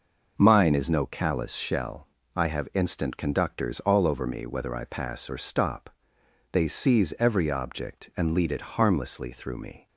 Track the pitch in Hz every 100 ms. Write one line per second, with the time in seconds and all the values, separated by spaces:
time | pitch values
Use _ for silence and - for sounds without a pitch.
0 | _ _ _ - 101 107 87 71 71 80
1 | 67 - 85 65 57 - - 71 58 52
2 | - _ _ 90 82 76 69 95 90 -
3 | 67 - 71 71 85 - 64 58 - 101
4 | 85 67 64 58 58 65 64 60 58 -
5 | 64 58 - 67 - - 90 57 - _
6 | _ _ _ _ _ 92 80 - 135 120
7 | 92 - 120 104 78 69 64 - 53 _
8 | - - 85 85 80 69 - - 110 82
9 | 62 - 62 - - 58 52 50 _